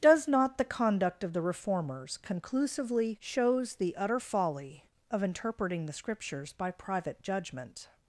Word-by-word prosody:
Does 310 Hz, 0 st, +10 dB
not 265 Hz, -1 st, +5 dB
the 265 Hz, -, +3 dB
conduct 200 Hz, -7 st, +2 dB
of 180 Hz, -3 st, -3 dB
the 175 Hz, -2 st, 0 dB
Reformers 170 Hz, -7 st, -2 dB
conclusively 235 Hz, -, -1 dB
shows 250 Hz, -1 st, +2 dB
the 180 Hz, -3 st, -1 dB
utter 200 Hz, +7 st, +1 dB
folly 155 Hz, -, -2 dB, 0.3 s
of 215 Hz, -2 st, 0 dB
interpreting 185 Hz, -3 st, -2 dB
the 150 Hz, -, -8 dB
Scriptures 150 Hz, -11 st, -6 dB
by 185 Hz, -1 st, -3 dB
private 180 Hz, -4 st, -4 dB
judgment? 160 Hz, -, -6 dB
195 Hz, 140 wpm, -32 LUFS, 170-240 Hz, 0.3 s, Does